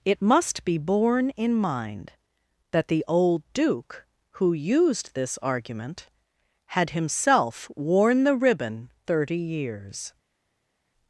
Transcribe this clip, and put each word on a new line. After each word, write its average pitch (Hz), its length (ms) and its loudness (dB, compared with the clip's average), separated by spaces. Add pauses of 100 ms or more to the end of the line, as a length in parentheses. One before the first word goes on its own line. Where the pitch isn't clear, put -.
It 196 160 0
must 269 460 2
be 170 140 0
borne 226 520 0
in 233 220 -2
mind 123 600 -4 (580)
that 160 160 0
the 160 200 0
old 175 360 2 (100)
Duke, 240 540 -2 (240)
who 180 200 0
used 226 640 0
this 131 280 -4
argument, 123 680 -6 (600)
had 180 240 -2
himself 165 840 0
worn 202 480 4
the 277 140 4
ribbon 127 540 0 (140)
thirty 165 320 0
years. 131 760 -8 (960)